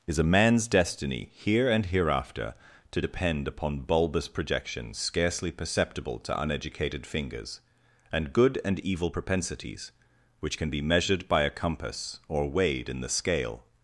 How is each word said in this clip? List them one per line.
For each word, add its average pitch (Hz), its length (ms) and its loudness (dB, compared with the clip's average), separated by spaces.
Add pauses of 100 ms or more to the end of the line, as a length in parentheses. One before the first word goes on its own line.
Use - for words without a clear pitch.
Is 78 120 0
a 80 40 4
man's 107 440 6
destiny 73 640 0
here 117 360 2
and 110 160 2
hereafter 71 680 0 (360)
to 85 100 -2
depend 80 480 -2
upon 73 340 -4
bulbous 80 480 2
projections 67 680 -6
scarcely 87 540 -2
perceptible 76 720 -4
to - 200 -4
uneducated 73 640 -4
fingers, 62 560 -8 (500)
and 78 220 -2
good 131 320 4
and 95 160 0
evil 87 300 0
propensities 78 840 -4 (480)
which - 180 -4
can 80 120 -2
be 73 120 -2
measured 85 460 2
by 78 160 4
a 71 80 2
compass - 680 -6 (100)
or 73 200 0
weighed 69 400 0
in 65 120 -6
the 62 80 -6
scale? 64 560 -2 (200)